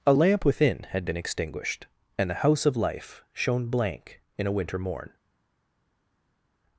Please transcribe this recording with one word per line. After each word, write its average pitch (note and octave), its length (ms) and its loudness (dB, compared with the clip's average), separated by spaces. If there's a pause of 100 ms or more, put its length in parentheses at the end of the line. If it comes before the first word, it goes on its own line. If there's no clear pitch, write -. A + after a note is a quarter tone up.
A C#3 100 6
lamp F3+ 320 4
within C3+ 460 2
had F#2 140 -2
been F2 120 -2
extinguished, - 720 -6 (280)
and F#2 140 0
the F2+ 160 -2
house D3+ 200 4
of C3+ 100 2
life - 560 -4
shone B2 340 -2
blank A2+ 560 -4 (140)
in G2+ 100 -2
a G2 60 0
winter F#2 260 -2
morn. F#2 320 -6 (1700)